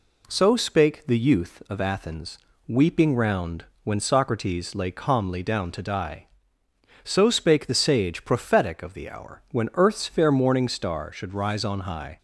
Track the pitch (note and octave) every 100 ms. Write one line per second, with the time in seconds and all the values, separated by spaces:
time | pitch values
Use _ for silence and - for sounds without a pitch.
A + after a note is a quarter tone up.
0 | _ _ _ - F#3+ A#3+ - E3 D3+ D3
1 | - A#2 B2+ G#2+ E2 - - G#2 F#2+ F#2+
2 | - D#2+ D#2+ - _ _ - A#2 D#3+ -
3 | D#3 B2 G#2+ F#2+ E2+ E2 - _ A#2 G2+
4 | - C3+ C3+ A2+ G2+ F2 E2+ G2+ F#2 -
5 | - B2+ F#2+ F2+ F#2 A2 F2 - G2 G2
6 | D#2+ C#2 _ _ _ _ _ _ _ -
7 | - - A3 - E3+ D3+ - B2 - C3
8 | F#2 F2+ - B2 - A3 G#2+ E2 E2+ -
9 | - - - - _ B2 A2 - F#3+ G#3
10 | - - D#3 C3+ B2+ C3 B2+ - F#2+ D#2
11 | D2+ - F#2+ G2 G#2 G#2 G2+ G2 F#2+ E2
12 | C#2 -